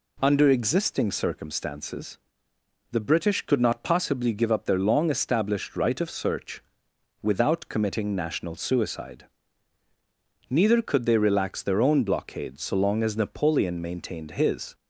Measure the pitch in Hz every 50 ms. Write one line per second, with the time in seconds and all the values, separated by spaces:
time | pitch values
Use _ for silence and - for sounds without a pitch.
0 | _ _ _ - 135 139 143 139 147 143 135 127 113 - 143 190 - - _ -
1 | 120 104 - - - 87 80 - 82 78 - - - 78 73 76 - - - -
2 | - - - _ _ _ _ _ _ _ _ _ _ _ _ _ _ _ - 113
3 | 104 101 151 165 - 208 196 - - - 147 123 123 120 120 - - - 170 180
4 | - - 143 123 123 120 107 101 113 107 113 104 _ - 98 92 98 104 117 143
5 | 170 165 135 - - - 127 113 104 101 104 95 - - - 90 82 110 131 -
6 | 170 165 - - - 101 85 71 - - - - _ _ _ _ _ _ _ _
7 | _ _ _ _ - 107 101 92 117 131 165 - - _ - 110 107 101 - 113
8 | 101 104 101 92 82 82 - - - 87 85 - - - 131 123 107 - - -
9 | 65 65 64 64 - _ _ _ _ _ _ _ _ _ _ _ _ _ _ _
10 | _ _ _ _ _ _ _ _ _ _ 123 151 196 214 233 233 226 - - 127
11 | 120 117 117 110 104 104 101 101 95 95 - - - 101 95 101 120 143 156 147
12 | 113 95 90 76 - - - 82 73 67 67 - - - 107 95 98 101 104 110
13 | 113 110 101 110 104 - _ - 151 151 156 143 104 90 87 85 82 85 90 90
14 | - - 90 80 80 76 - - 156 135 80 62 - - - _ _